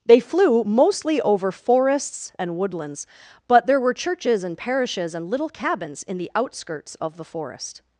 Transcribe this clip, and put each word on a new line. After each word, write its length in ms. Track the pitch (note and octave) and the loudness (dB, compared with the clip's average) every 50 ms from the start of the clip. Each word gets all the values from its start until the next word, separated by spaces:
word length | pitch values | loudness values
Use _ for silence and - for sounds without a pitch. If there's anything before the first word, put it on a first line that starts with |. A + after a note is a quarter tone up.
| _ | _
They 140 | - A#3 B3+ | 8 6 6
flew 440 | A#3+ - - E4+ G4+ E4 A#3 A#3 | 6 0 2 4 4 6 4 4
mostly 580 | A3 G#3 G#3 A#3 D4 G4 G4 - - D#4 D#4 C4+ | 2 2 4 4 4 4 4 0 -2 -2 -2 0
over 300 | - G#3 G#3 F#3+ F#3+ F#3+ | 2 2 0 2 0 -4
forests 800 | F3+ - _ - A#3+ B3+ C4 C4+ C#4 C#4+ - - - - - - _ | -4 -4 _ 2 2 4 4 2 0 0 -2 -8 -12 -14 -16 -14 _
and 180 | - F#3 F3 E3+ | -6 -6 -6 -4
woodlands, 500 | E3+ G3 G3 F3+ E3+ D3+ D3 C#3+ - - _ - - - - - _ _ | -4 -4 -4 -4 -8 -8 -10 -12 -14 -16 _ -20 -20 -20 -20 -20 _ _
but 180 | - B3 A#3+ A#3 | 4 4 4 6
there 140 | G#3+ C#4 C#4 | 4 2 2
were 140 | A#3+ B3+ | 2 0
churches 520 | B3 - - E4+ F4+ F4+ - B3 A#3 G3 F3+ | -2 0 -4 -4 -4 _ 0 0 0 0 0
and 140 | F3+ E3 - | -6 -8 -6
parishes 560 | - A#3+ B3+ C#4 B3+ B3 - G3 F3 E3 D#3+ | -6 -4 -2 -2 -2 -2 -4 -4 -4 -4 -6
and 160 | E3 E3+ E3+ | -8 -6 -4
little 180 | A3 C4+ D#4 D4 | -4 -4 -4 -6
cabins 540 | - - A3 D#4 F4 G3 E3+ D3+ D3 - | -6 -6 -4 -4 -2 -4 -6 -10 -10 -12
in 160 | - - F#3+ F3+ | -10 -8 -6 -6
the 120 | E3+ - _ | -6 -4 _
outskirts 600 | G#3+ B3 - - - - - D#3+ C#3+ - - - | -4 -4 -4 -6 -14 -10 -10 -10 -10 -10 -14 -10
of 200 | - - D#3+ D#3 | -6 -6 -8 -6
the 80 | E3+ D#3+ | -10 -16
forest. 580 | - - E3 D3+ B2 G2+ - - - - - _ _ _ | -10 -8 -8 -8 -8 -10 -12 -14 -14 -16 -18 _ _ _